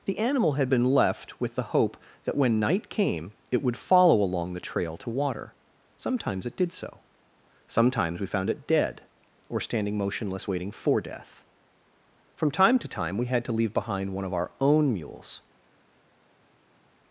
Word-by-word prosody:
The 195 - -3
animal 235 - +2
had 135 -2 0
been 125 -2 +4
left 135 +2 +2
with - - -3
the - - -4
hope - - +2 0.3
that - - -2
when 120 -6 +3
night 180 - +1
came 100 - -1 0.2
it 125 - +1
would 125 -3 0
follow 180 - +6
along 90 -2 -1
the 90 - -6
trail 85 -2 -4
to - - -8
water. 140 +3 -3 0.4
Sometimes 120 - -3
it 120 - -6
did 180 -2 0
so. - - -9 0.6
Sometimes 110 -8 +1
we 100 - -2
found 95 +1 -2
it 145 +5 -3
dead, 160 -1 +1 0.5
or - - -2
standing 105 -1 -2
motionless 100 -1 -3
waiting 95 0 -3
for - - +1
death. - - -13 0.9
From 150 - +1
time 190 - +6
to - - -8
time 85 +3 -4
we 120 +3 -1
had 120 -1 0
to 120 - -3
leave 115 -2 0
behind 100 -3 -2
one 95 0 -4
of 95 - -6
our 90 0 -2
own 145 0 +5
mules. 85 -9 -9
115 Hz, 170 wpm, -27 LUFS, 95-145 Hz, 0.9 s, follow